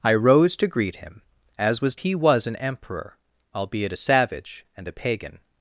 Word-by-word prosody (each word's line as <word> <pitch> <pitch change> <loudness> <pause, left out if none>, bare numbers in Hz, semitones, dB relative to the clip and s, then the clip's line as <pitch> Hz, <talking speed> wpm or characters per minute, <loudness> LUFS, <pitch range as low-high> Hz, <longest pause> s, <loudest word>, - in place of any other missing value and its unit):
I 110 -1 +4
rose 140 +10 +5
to 205 - 0
greet 110 - -3
him, - - -19 0.4
as 110 +3 +1
was 135 0 -1
he 185 0 -3
was 150 -9 +3
an 115 - -6
Emperor, 130 -1 -9 0.4
albeit 100 0 -5
a 90 - -5
savage 130 +1 0
and - - -16
a - - -9
pagan. - - -6
125 Hz, 180 wpm, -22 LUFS, 110-145 Hz, 0.4 s, rose